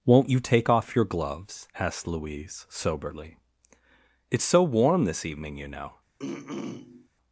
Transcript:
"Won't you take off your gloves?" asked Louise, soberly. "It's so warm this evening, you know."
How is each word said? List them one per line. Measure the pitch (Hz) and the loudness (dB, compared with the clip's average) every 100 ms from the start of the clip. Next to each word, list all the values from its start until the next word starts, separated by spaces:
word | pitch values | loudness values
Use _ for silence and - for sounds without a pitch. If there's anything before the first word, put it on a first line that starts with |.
"Won't | - 123 139 | 8 6 6
you | 127 | 0
take | - 117 113 | 4 2 4
off | 117 - | 2 2
your | 123 | 0
gloves?" | 101 85 71 76 101 - - - | 0 0 -4 -6 -12 -18 -18 -6
asked | 87 - - | -6 -4 -8
Louise, | 82 76 73 78 - - | -6 -6 -10 -12 -18 -16
soberly. | - 95 78 73 76 78 - _ _ _ _ _ _ _ _ _ | -6 -4 -4 -8 -12 -16 -20 _ _ _ _ _ _ _ _ _
"It's | 120 | -4
so | - 175 | 4 4
warm | 175 110 131 185 | 4 4 4 4
this | 101 78 | 0 -2
evening, | 82 73 76 71 | -8 -8 -10 -10
you | 71 | -12
know." | 71 69 - _ _ 135 139 - 143 127 123 - - _ _ _ | -12 -14 -16 _ _ -12 -12 -12 -10 -10 -12 -18 -20 _ _ _